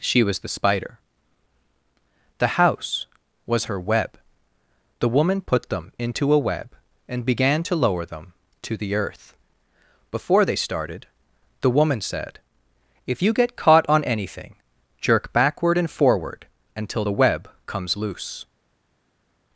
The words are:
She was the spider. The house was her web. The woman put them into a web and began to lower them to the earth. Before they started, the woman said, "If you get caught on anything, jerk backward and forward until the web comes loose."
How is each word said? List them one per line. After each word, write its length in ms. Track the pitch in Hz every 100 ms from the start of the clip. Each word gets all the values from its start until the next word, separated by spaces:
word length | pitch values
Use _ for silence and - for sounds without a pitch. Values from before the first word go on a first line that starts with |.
She 200 | - 123
was 160 | 101 95
the 80 | -
spider. 500 | - 98 101 - - _ _ _ _ _ _ _ _ _ _ _ _ _ _
The 180 | 117 -
house 480 | 175 - - - - _ _ _
was 200 | - 117
her 140 | - 98
web. 380 | 90 110 - - _ _ _ _ _ _ _ _
The 100 | 120
woman 320 | 123 165 196
put 280 | - 127 -
them 220 | 95 82 -
into 340 | 120 - 143
a 60 | 147
web 360 | 117 85 - _ _ _ -
and 160 | 123
began 400 | 117 117 131 151
to 120 | 165 170
lower 300 | 120 90 85
them 260 | 80 85 _ _ _
to 160 | - 110
the 180 | 101 104
earth. 400 | 101 - - _ _ _ _ _ _ _ _
Before 360 | 110 - 190 175
they 100 | 98
started, 500 | - 85 78 85 - _ _ _ _ _
the 100 | 131
woman 300 | 127 156 120
said, 400 | - 80 - - _ _ _ _ _ _ -
"If 160 | 123
you 120 | 196
get 240 | 220 240 -
caught 280 | - 160 -
on 140 | 151 139
anything, 500 | 110 95 - - - _ _ _ _
jerk 340 | - 113 -
backward 440 | - 135 - 170 170
and 120 | 165
forward 560 | - 139 101 76 - - _ _ -
until 300 | 107 117
the 160 | 104 101
web 300 | 127 80 - _
comes 300 | - 101 90
loose." 500 | 101 104 90 - - - _ _ _ _ _ _ _ _ _ _